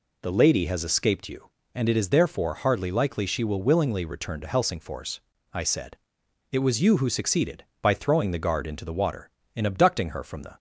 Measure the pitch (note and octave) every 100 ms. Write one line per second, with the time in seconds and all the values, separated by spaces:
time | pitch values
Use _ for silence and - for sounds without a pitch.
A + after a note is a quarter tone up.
0 | _ _ F#2 G2 D#3 A#2+ E2 F2+ E2 -
1 | A#2 G2 - C#2 - _ _ B2 A2+ A2+
2 | F#2+ C#3+ F3 - E2 E2 C3+ A#2 F#2 G2
3 | C3+ - G2 - A2 G2 G2+ E3+ C#3+ G2+
4 | E2 C#2 - D#2 D#2+ C3 - F2 - C2
5 | - - _ _ _ F2+ E2 F2 B1 -
6 | _ _ _ _ _ C3+ C3+ A2+ G3 F3+
7 | B2+ - - F3+ F2+ - _ _ G#2 G2+
8 | - D#3+ G#2+ E2+ F2 D#2 D2 D2 D#2+ E2
9 | F#2 - - _ _ - G#2 G2 F3+ -
10 | E2+ D2 B1 D#2 C2 -